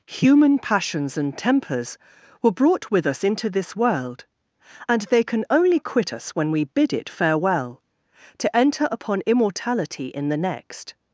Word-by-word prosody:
Human 280 0 +5
passions 160 - -2
and 145 -2 -3
tempers 150 - -1 0.4
were 230 - +4
brought 305 +7 +1
with 185 -5 +2
us 140 +2 -2
into 215 +3 0
this 195 -2 -4
world, 155 - -2 0.6
and 235 -2 +2
they 230 +2 +3
can 230 -1 -3
only 335 +4 +4
quit 240 -5 -2
us - - -9
when 155 -2 -2
we 155 -1 0
bid 290 - 0
it - - -4
farewell, 155 -6 -1 0.6
to 210 +2 -2
enter 290 +5 +3
upon 205 -4 -4
immortality 220 - -1
in 145 +2 -5
the 150 0 -1
next. 185 0 -7
205 Hz, 155 wpm, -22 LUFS, 155-245 Hz, 0.6 s, Human